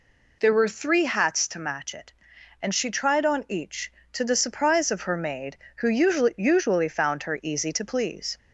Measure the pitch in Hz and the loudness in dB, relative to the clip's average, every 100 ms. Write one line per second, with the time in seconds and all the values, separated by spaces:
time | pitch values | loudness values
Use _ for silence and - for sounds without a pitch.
0 | _ _ _ _ 220 220 220 - 285 339 | _ _ _ _ 4 4 2 -2 0 2
1 | 285 214 160 - - 170 160 139 - - | 2 2 0 0 -4 -4 -6 -6 -10 -14
2 | - _ _ - - _ 196 190 247 - | -20 _ _ -20 -20 _ -4 -2 -2 -2
3 | 277 294 302 285 - 185 - - - _ | 2 2 2 0 -2 -6 -6 -10 -12 _
4 | _ - 240 247 254 - 294 330 302 202 | _ -6 0 0 0 0 2 4 2 -4
5 | - 175 160 135 135 - - - 233 226 | -2 -2 -2 -6 -10 -12 -20 -2 0 4
6 | 359 330 240 - 214 359 262 180 160 - | 2 4 0 2 2 4 4 2 2 0
7 | 151 147 - 156 156 147 156 - 202 254 | 0 0 -4 -6 -4 -4 -4 -6 -4 -2
8 | 202 - - - _ | -2 -6 -10 -12 _